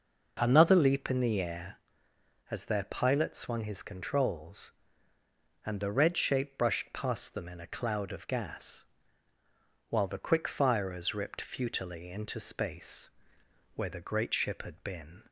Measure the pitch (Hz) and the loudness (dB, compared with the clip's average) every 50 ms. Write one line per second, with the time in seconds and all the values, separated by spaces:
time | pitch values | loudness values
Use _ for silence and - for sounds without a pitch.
0 | _ _ _ _ _ _ _ - 120 120 127 151 170 165 190 185 147 135 135 139 | _ _ _ _ _ _ _ 0 4 8 10 10 10 10 8 8 8 6 4 2
1 | - - 131 127 123 120 110 98 90 85 85 87 87 92 - _ _ _ _ _ | 0 0 0 2 2 2 2 2 0 0 -4 -6 -8 -10 -14 _ _ _ _ _
2 | _ _ _ _ _ _ _ _ _ _ 113 98 - - 110 101 95 - - - | _ _ _ _ _ _ _ _ _ _ -8 -8 -2 -2 0 -2 0 -4 -2 2
3 | 131 127 139 143 160 160 - - - - 117 113 110 104 101 - - - 101 92 | 4 4 4 4 2 -2 -2 -8 -4 -4 -2 -2 -2 -4 -6 -6 -8 -10 -10 -8
4 | 87 - - 143 135 110 87 78 78 87 98 - - - _ _ _ _ _ _ | -6 -2 2 2 2 2 0 -2 -8 -12 -12 -14 -14 -14 _ _ _ _ _ _
5 | _ _ _ _ _ _ _ _ _ _ _ _ _ 110 107 98 101 101 104 127 | _ _ _ _ _ _ _ _ _ _ _ _ _ -4 -2 0 -2 0 2 4
6 | 151 170 175 - - - 139 135 135 - _ - 120 117 - - - - - - | 4 4 2 0 0 2 2 0 0 -2 _ 0 2 2 2 0 -6 -8 -8 -4
7 | - 131 117 - - - _ 104 85 87 90 87 85 - - - - 113 107 104 | -2 -2 -2 -2 -4 -6 _ -6 -6 -6 -8 -10 -10 -10 -6 -4 -2 -2 0 -2
8 | 101 90 92 82 - - 127 123 104 82 - - - - - - - _ _ _ | -2 -4 -6 -10 -4 -4 -2 -2 -2 -4 -8 -10 -10 -10 -10 -12 -16 _ _ _
9 | _ _ _ _ _ _ _ _ _ _ _ _ _ _ _ _ _ _ - 107 | _ _ _ _ _ _ _ _ _ _ _ _ _ _ _ _ _ _ 0 0
10 | 101 92 98 92 - - 165 165 165 - - - 143 131 120 107 98 95 90 87 | 2 0 -2 -8 2 2 2 2 2 -6 0 4 4 4 4 4 0 -2 -4 -4
11 | 87 - - 104 98 - - - - - - - 127 113 - - 95 87 87 82 | -4 -2 -2 -2 -4 -4 -6 -10 -10 -10 -4 -4 -4 -2 -2 -4 -6 -6 -8 -10
12 | 87 90 90 104 107 - - 110 - - - - 110 90 82 - - - - - | -10 -8 -6 -6 -6 -4 -4 -4 -4 -4 -2 -2 -2 -2 -4 -8 -12 -12 -12 -12
13 | - - _ - - - - - - _ _ _ _ _ - - 104 90 85 87 | -14 -18 _ -20 -20 -20 -20 -20 -20 _ _ _ _ _ -6 -4 -4 -4 -4 -8
14 | - - 107 107 113 - - - - 104 98 - - 87 78 - _ 101 92 82 | -8 -2 -2 -2 0 0 0 -2 -2 -2 -4 -6 -8 -12 -12 -10 _ -8 -8 -8
15 | 73 78 85 101 - - | -12 -14 -16 -18 -20 -20